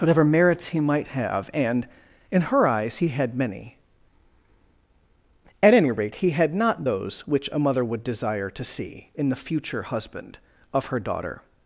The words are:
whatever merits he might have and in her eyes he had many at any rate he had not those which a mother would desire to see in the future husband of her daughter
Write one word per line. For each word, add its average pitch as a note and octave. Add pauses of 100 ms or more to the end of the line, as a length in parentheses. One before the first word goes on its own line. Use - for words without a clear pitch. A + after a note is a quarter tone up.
whatever D#3+
merits E3
he E3
might D3
have G2
and B2 (460)
in F3+
her A#3
eyes A2+
he E3+
had B2
many A#2 (1800)
at G#3
any E3
rate G#2+
he F#3
had D#3
not G#3+
those G#2
which C#3+
a -
mother C#3
would A2+
desire G#2+
to -
see F2+
in C#3+
the B2+
future C#3
husband G2 (340)
of C3+
her B2+
daughter G2 (240)